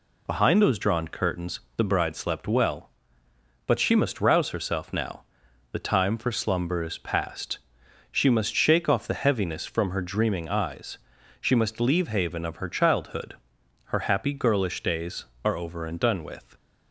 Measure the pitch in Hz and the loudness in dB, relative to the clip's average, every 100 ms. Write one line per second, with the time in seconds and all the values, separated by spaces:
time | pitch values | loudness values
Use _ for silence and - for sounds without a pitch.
0 | _ _ - 87 107 190 196 104 104 85 | _ _ -6 2 4 6 4 2 2 2
1 | 80 - 90 - 87 - _ - 107 92 | -2 -2 -2 -2 -8 -8 _ -2 2 2
2 | 82 - - 80 - 120 98 73 - _ | 2 -2 -4 -4 0 2 2 -2 -12 _
3 | _ _ _ _ _ _ - 117 - 226 | _ _ _ _ _ _ 0 0 4 4
4 | 104 - 107 165 151 85 - 80 - 90 | 2 2 4 4 0 -6 -4 -4 -4 -6
5 | 65 - _ _ _ _ _ 104 - 101 | -4 -10 _ _ _ _ _ -8 0 2
6 | 95 110 123 110 - 92 85 87 82 - | 2 0 -4 -2 0 0 0 -2 -4 -8
7 | - 85 - - - - _ _ _ - | -2 -2 -2 -10 -10 -12 _ _ _ -20
8 | _ - 135 113 101 - - 170 170 120 | _ 0 2 2 0 0 2 2 2 0
9 | - 95 139 123 90 78 - - 98 95 | 0 0 0 0 -2 -4 -4 -2 0 -2
10 | 90 98 113 92 82 104 82 - - - | -2 0 0 0 -2 -2 -2 -6 -14 -16
11 | _ _ - _ - 123 110 - 120 170 | _ _ -20 _ 0 2 2 0 2 2
12 | 160 107 87 82 82 - 92 - 170 113 | 0 0 0 -2 -4 -4 -6 2 2 2
13 | 80 - - - _ _ _ _ _ 101 | -2 -8 -8 -14 _ _ _ _ _ -4
14 | - 98 143 139 120 104 92 - 95 82 | 0 0 0 0 2 2 0 -2 -2 -2
15 | 85 - - _ 107 87 85 85 82 85 | -4 -8 -14 _ -2 -2 -4 -6 -6 0
16 | 120 95 78 73 - - _ _ _ | 0 0 -6 -12 -16 -20 _ _ _